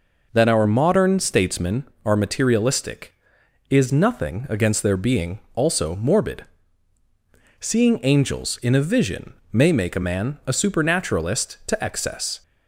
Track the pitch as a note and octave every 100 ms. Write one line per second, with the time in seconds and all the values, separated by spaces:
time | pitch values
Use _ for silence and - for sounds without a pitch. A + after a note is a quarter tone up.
0 | _ _ _ A2+ A2+ A2+ G#2+ A2 D#3 F#3
1 | F#3+ F#3+ - A#2 F#2 - F2 A2+ - _
2 | G#2+ G#2 G2+ - C3 A2 A#2 - - -
3 | - _ _ _ _ _ _ C3+ B2+ C#3
4 | G#3+ A#3+ C#2+ F2+ C3+ G#2 A2 G#2+ G#2+ F#2+
5 | A2+ B2 E2+ F#2+ _ - D3+ - D#2 F2+
6 | A#2+ G3+ G#2+ B1+ - _ _ _ _ _
7 | _ _ _ _ _ _ - A3+ A#3+ A3+
8 | C3+ C#3+ B2+ B1+ B1+ - B2 C3+ D3+ B3+
9 | B2 - - - _ G#2+ D#3 C#3+ F2 F#2+
10 | F2+ F#2 A#2 D3 - - G3+ E3+ D#3 F3+
11 | - F#2 D#2+ A2+ - - - A3 A#2+ -
12 | - - - - _ _